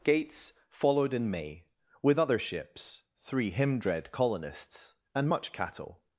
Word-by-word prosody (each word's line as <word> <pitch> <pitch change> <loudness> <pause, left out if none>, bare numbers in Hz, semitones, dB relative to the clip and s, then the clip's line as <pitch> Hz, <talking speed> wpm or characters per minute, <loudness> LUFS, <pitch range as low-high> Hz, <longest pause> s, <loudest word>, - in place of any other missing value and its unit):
Gates 150 0 +4
followed 140 -2 +2
in 120 -3 0
May 85 -2 -7 0.4
with 145 +2 +5
other 160 -3 +4
ships, - - -2
three 115 - -2
himdred 130 -11 0
colonists, 115 -9 -2 0.2
and 140 +2 +1
much 170 - 0
cattle. - - -7
135 Hz, 125 wpm, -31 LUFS, 105-145 Hz, 0.4 s, with